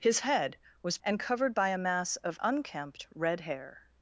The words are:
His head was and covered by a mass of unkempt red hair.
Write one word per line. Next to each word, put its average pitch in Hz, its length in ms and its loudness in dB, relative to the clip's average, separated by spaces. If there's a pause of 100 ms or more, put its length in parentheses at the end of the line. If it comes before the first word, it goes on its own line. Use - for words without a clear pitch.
His 226 180 4
head 240 360 2 (240)
was 175 220 -2
and 208 160 2
covered 247 360 0
by 196 160 4
a 185 80 0
mass 180 360 0
of 165 240 -4
unkempt 202 760 -4
red 165 240 0
hair. 139 500 -8 (140)